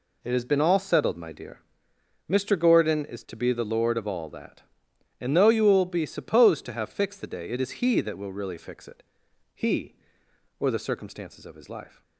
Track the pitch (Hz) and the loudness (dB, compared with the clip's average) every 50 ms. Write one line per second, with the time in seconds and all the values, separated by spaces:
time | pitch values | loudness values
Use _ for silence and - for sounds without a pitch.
0 | _ _ _ _ _ 127 123 127 117 123 147 139 151 165 190 196 190 - 175 156 | _ _ _ _ _ -2 -2 -2 0 0 0 2 4 4 2 2 2 2 2 2
1 | 131 107 85 85 85 80 78 - 82 82 - - _ _ _ _ _ _ _ _ | 2 0 -4 -4 -10 -12 -12 -12 -14 -14 -14 -18 _ _ _ _ _ _ _ _
2 | _ _ _ _ _ - 175 202 - - 180 160 160 170 165 165 160 156 156 151 | _ _ _ _ _ -2 -2 -2 0 0 0 2 6 6 6 6 6 4 0 -2
3 | 147 - 120 113 - - - 107 123 123 120 113 117 107 113 113 117 117 117 113 | -4 -6 -10 -14 -12 -14 -6 -2 0 0 0 0 -2 -2 0 0 0 0 0 -2
4 | 98 104 95 85 80 76 82 76 71 - _ - _ _ _ _ _ _ _ _ | -2 -4 -4 -4 -6 -8 -12 -14 -14 -16 _ -20 _ _ _ _ _ _ _ _
5 | _ _ _ _ 123 131 143 170 202 226 233 220 220 208 196 190 185 180 180 175 | _ _ _ _ -4 0 4 6 6 6 4 4 4 4 4 4 2 0 -2 -4
6 | 156 - - - 131 - - 240 247 214 165 - - - 110 117 110 - - - | -4 -2 -6 -10 -6 2 4 6 6 6 6 2 -4 -8 -6 -6 -6 -6 -2 -4
7 | 202 196 - - - 90 92 87 85 92 117 127 131 - - - 240 254 240 165 | -4 -4 -4 -12 -10 -8 -8 -8 -6 -4 -2 -2 -2 -4 -2 -2 0 2 2 2
8 | 107 104 95 92 101 98 95 101 101 95 87 82 - - 85 - - - - _ | 0 -2 -6 -6 -8 -8 -6 -4 -4 -4 -6 -8 -10 -14 -14 -14 -16 -18 -18 _
9 | _ _ _ _ _ _ _ _ _ _ _ _ - 233 190 113 82 - _ _ | _ _ _ _ _ _ _ _ _ _ _ _ 0 0 0 0 -2 -8 _ _
10 | _ _ _ _ _ _ _ _ _ _ _ _ 139 135 113 107 - - 123 - | _ _ _ _ _ _ _ _ _ _ _ _ -2 0 0 0 -2 -4 -4 -4
11 | 107 98 - - 98 87 - - - 87 76 78 76 85 113 110 - - _ _ | -6 -12 -10 -10 -12 -12 -14 -16 -16 -16 -16 -16 -14 -12 -12 -12 -12 -14 _ _
12 | _ _ _ | _ _ _